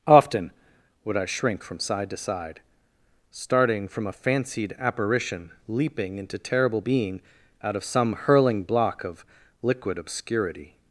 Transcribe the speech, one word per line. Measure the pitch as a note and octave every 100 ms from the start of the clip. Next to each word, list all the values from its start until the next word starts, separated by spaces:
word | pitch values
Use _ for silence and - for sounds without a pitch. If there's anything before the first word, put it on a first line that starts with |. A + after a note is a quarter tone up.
| -
Often | D3+ - G#2+ E2 _ _ _ _ _
would | A2
I | G2+
shrink | F#2 - B2+ F#2+
from | - F2
side | - G2+ G2
to | G2
side, | - F#2 D#2+ - _ _ _ _ _ _ _
starting | - - B2+ B2 G#2+ G2
from | - G#2
a |
fancied | - C3 C3+ B2+ - G#2 -
apparition | B2+ A#2 G#2 A#2+ - F#2 E2 - -
leaping | A2+ D3+ D3+ F#2+ G2
into | G2 G#2+
terrible | - B2+ B2+ A2
being | A2 C3 G2+ F#2 _ _ _ _
out | G#2+ G2+
of |
some | - B2+ A#2
hurling | G2 - C#3+ C3 G#2+
block | F2+ A#2 A2 -
of | F#2 E2+ - - _ _
liquid | A#2 B2+ G#2 E2+
obscurity. | D#2 - - A2+ F#2 D#2 D2 _ _